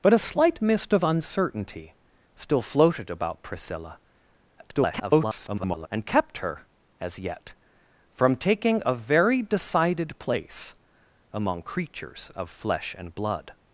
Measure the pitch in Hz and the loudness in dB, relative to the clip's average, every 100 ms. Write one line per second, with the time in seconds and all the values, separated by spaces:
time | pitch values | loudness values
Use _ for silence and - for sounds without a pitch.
0 | 196 220 - 277 330 - 220 220 - 202 | 6 4 2 2 2 4 0 0 2 2
1 | 165 165 - - 180 107 98 87 80 _ | 4 2 0 -2 -2 -2 -8 -10 -16 _
2 | _ _ _ - - 139 - 143 165 165 | _ _ _ -20 0 0 2 6 6 4
3 | 95 85 85 82 - 90 - 80 80 - | -8 -6 -6 -6 -10 -10 -8 -8 -10 -16
4 | _ _ _ _ _ _ - - 101 - | _ _ _ _ _ _ -6 0 0 0
5 | 101 156 110 - - 104 95 82 80 107 | 4 4 4 -6 -6 -4 -2 -4 -4 -6
6 | - 285 - - 90 73 _ _ _ _ | 2 2 0 -6 -6 -6 _ _ _ _
7 | 90 95 92 - - - _ _ _ _ | -10 -6 -8 -8 -16 -20 _ _ _ _
8 | _ - 131 131 185 208 226 226 - 123 | _ 2 2 4 2 2 2 2 0 -4
9 | 110 151 202 254 214 202 - 170 170 170 | 2 4 4 0 -2 -4 0 2 2 0
10 | 160 - - 120 80 - - - _ _ | -4 -8 -4 -4 -4 -14 -14 -20 _ _
11 | _ _ _ 107 101 87 - 180 165 - | _ _ _ -4 -2 -4 -6 -6 -6 -10
12 | 62 - - - 87 - 107 80 - - | -14 -14 -14 -10 -12 -6 -2 -2 -4 -12
13 | 87 90 104 90 - - _ | -12 -6 -4 -4 -8 -20 _